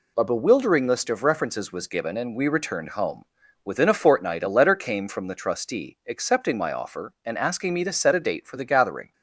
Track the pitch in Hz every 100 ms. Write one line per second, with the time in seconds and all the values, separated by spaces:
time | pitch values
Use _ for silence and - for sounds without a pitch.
0 | _ - 110 120 151 269 247 156 127 123
1 | - 107 135 156 123 110 92 90 87 87
2 | 78 104 123 113 143 156 151 87 78 101
3 | 90 60 _ _ _ _ - 98 170 214
4 | 160 139 87 85 95 107 156 196 - 101
5 | 98 - 92 92 98 85 - 107 69 _
6 | - 120 - 240 190 113 82 64 - -
7 | 101 _ 117 107 143 175 185 175 175 175
8 | 143 180 123 85 - 127 127 139 107 67
9 | - _